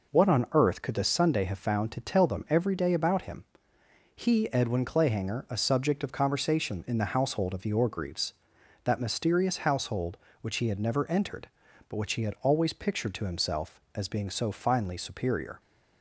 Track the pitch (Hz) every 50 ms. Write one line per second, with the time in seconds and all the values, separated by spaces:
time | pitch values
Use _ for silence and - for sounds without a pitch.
0 | _ _ - 151 196 202 151 123 120 - - 160 127 92 - - - - 113 -
1 | 117 - - - 175 170 131 107 95 90 95 - - 110 104 104 107 113 - -
2 | - - - 190 185 139 104 90 - - 151 170 180 196 190 180 180 180 180 165
3 | 156 170 196 185 - - - - - _ _ - _ _ _ _ _ _ _ _
4 | _ _ _ - - 240 240 220 220 - - 127 123 117 120 127 127 - - 160
5 | 165 131 107 101 92 92 104 127 - _ 120 107 - - 135 131 131 147 143 143
6 | - 120 - - 139 139 143 139 - - 156 160 - - 107 87 - - 120 113
7 | 104 - - 127 135 131 - - 98 90 92 92 - 110 107 113 123 113 - 85
8 | 73 69 - - - - _ _ _ _ _ _ _ _ - _ _ 123 117 -
9 | 123 110 - - - 165 170 175 185 190 - - - 156 139 139 - - 113 98
10 | 85 85 92 _ _ - _ _ - 113 - - 120 113 101 98 107 113 117 143
11 | 143 - 165 196 196 - - - - - _ _ _ - - - _ _ - 101
12 | 104 - - 117 113 107 - _ - 135 147 156 165 160 - _ - 208 190 -
13 | - 110 95 - 110 95 87 85 - - 85 76 80 - - _ _ _ _ 110
14 | 98 - - 107 101 95 - - 120 107 98 - - - 127 127 104 90 90 87
15 | - - 95 - - 127 117 82 69 - - - _ _ _ _ _ _ _ _